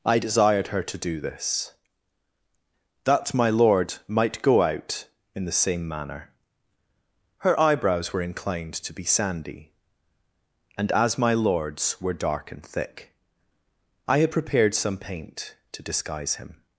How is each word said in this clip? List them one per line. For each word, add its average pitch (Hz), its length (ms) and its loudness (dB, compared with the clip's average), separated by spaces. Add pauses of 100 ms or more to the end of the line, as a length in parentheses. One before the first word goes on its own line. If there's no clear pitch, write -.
I 117 120 4
desired 107 500 4
her 98 160 -2
to - 140 -8
do 80 240 -4
this - 520 -6 (1300)
that - 300 2
my 120 160 4
lord 110 460 4 (120)
might 110 340 0
go 123 200 6
out - 460 -2 (280)
in 95 100 -4
the 85 60 -4
same 87 360 0
manner. 73 420 -8 (1080)
Her 185 200 2
eyebrows 104 540 2
were 95 80 0
inclined 87 540 -6
to - 180 -10
be 90 100 -10
sandy, 82 680 -4 (1040)
and 101 140 -2
as 110 260 2
my 117 160 4
lord's 87 680 0
were 92 140 -2
dark 78 380 -4
and - 120 -12
thick, - 500 -8 (920)
I 131 120 4
had 156 120 2
prepared 123 440 2
some 98 240 -2
paint - 580 -12 (160)
to - 100 -14
disguise 76 540 -6
him. 73 260 -16 (160)